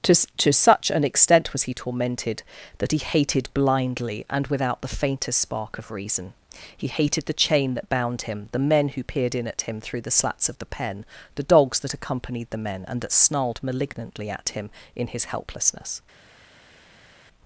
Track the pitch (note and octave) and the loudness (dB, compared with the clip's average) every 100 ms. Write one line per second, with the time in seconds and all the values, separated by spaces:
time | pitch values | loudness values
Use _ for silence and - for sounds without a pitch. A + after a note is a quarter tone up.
0 | - C4 - - D3 C#3 - - - D3+ | 6 4 4 0 4 6 6 6 2 0
1 | C#3+ - - E3+ - C#3 - B2 - B2 | 2 4 6 6 4 -2 -2 -2 -6 -2
2 | B2 B2 A#2 G#2+ - - - - - D#3 | -2 -2 -4 -6 -10 -20 -20 -6 0 0
3 | - D#3+ C#3+ C3+ C3 C#3 C#3 C3 B2+ B2 | 2 2 2 0 0 2 2 2 0 -2
4 | A#2+ G#2+ - C#3 C3 C#3 B2+ B2+ - - | -6 -6 -4 -4 -2 -2 -2 -4 -6 -2
5 | C#3 C3+ - - - A#2 G#2+ - - G#2 | -2 -2 0 0 0 -4 -6 -12 -10 -10
6 | G2+ - F#2 - _ - - - B2+ - | -6 -6 -6 -16 _ -20 -20 -8 -6 0
7 | D3 - - D3+ - D3+ C3+ A#2+ - B2+ | 0 0 -4 -2 2 2 2 -4 -2 -2
8 | A#2+ B2 - G#2 G#2+ C3 C#3 D3+ C#3+ C3+ | 0 -4 -6 -8 -4 0 4 4 2 -4
9 | B2 C#3+ B2 B2 A#2 - - A2 - A#2+ | -4 -2 0 -2 -4 -6 -8 -8 -6 -8
10 | A#2+ - B2 - - - - - A#2+ G2 | 0 0 0 -2 -4 -4 -10 -6 -6 -8
11 | - - - - C#3+ D#3+ C3+ - C3+ - | -14 -20 -12 -10 6 6 6 0 -4 -8
12 | - C3 - B2 A2+ A2 A2 F#2+ F#2 B2 | -6 -6 -4 -8 -6 -6 -6 -6 -6 -6
13 | - - - D3 B2+ A2+ C3 B2+ C#3 - | 4 6 6 4 -2 -4 -6 -4 -6 -6
14 | A2+ - G#2 G2 - G#2+ G#2 - - - | -12 -10 -8 -6 -6 -6 -10 -14 -16 -8
15 | A#2+ A#2+ - - - - - - - - | -6 -4 -4 -4 -8 -2 -2 -2 -12 -12
16 | _ - - - - - - - - - | _ -20 -20 -20 -20 -20 -20 -20 -20 -20
17 | - - - _ | -20 -20 -20 _